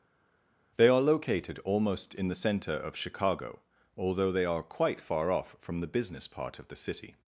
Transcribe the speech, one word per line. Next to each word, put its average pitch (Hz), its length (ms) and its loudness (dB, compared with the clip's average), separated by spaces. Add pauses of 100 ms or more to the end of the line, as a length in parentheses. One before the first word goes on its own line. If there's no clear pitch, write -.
(760)
They 113 120 10
are 127 120 8
located 131 600 0
almost 101 560 -2
in 95 100 -2
the 90 80 0
center 95 400 0
of 73 240 -4
Chicago, 85 640 -2 (360)
although 92 380 0
they 90 140 2
are 85 160 0
quite - 400 -2
far 82 280 0
off 80 300 -2
from 85 200 -6
the 85 60 -4
business 95 400 -4
part 64 320 -10
of - 100 -20
the - 80 -12
city. - 380 -8 (220)